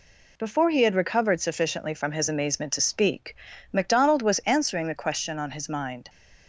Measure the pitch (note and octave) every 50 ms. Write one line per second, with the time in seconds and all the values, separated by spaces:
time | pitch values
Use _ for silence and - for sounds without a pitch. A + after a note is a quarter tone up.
0 | _ _ - _ - _ _ _ A3+ G#3+ - D4+ E4 E4+ D#4 C#4 A#3 A3 F#3 F#3
1 | F3 - - A#3 A#3 G#3+ F#3 E3 - E3 D#3+ - E3 D#3 - - - D#3 D#3 -
2 | - D3+ D3 D#3 D3+ D3 D#3 D3 D3 D3 C#3+ - D3+ C#3+ - C#3+ - - - -
3 | G#3+ F3+ - - _ - - - - - - - - - - G3 F#3 - A3+ A#3+
4 | C4+ D4 D4+ C#4 A3+ G#3+ G3 - - G3+ B3+ D4+ D4 - - E3+ D#3+ D#3+ D3+ -
5 | - D#3+ D3 - - E3 D#3 D3+ D3 C#3+ C#3 D3+ D3 - D3+ D3 C#3 C3 B2+ B2
6 | A#2+ - _ _ _ _ - - -